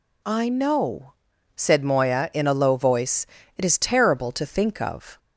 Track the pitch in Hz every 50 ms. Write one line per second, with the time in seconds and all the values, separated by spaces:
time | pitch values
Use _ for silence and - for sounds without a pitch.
0 | _ _ _ _ _ 202 214 226 233 240 247 254 269 285 302 285 196 127 98 -
1 | - - _ _ _ _ _ _ _ _ _ - - - 160 147 139 139 135 135
2 | 131 127 123 131 139 135 - 147 147 143 139 139 139 135 135 127 135 127 127 120
3 | 113 - - - - _ - - - _ _ - 185 175 - - - - 240 254
4 | 240 196 143 127 127 120 - - 151 - - - 208 226 202 - 110 - 85 -
5 | - - - _ _ _ _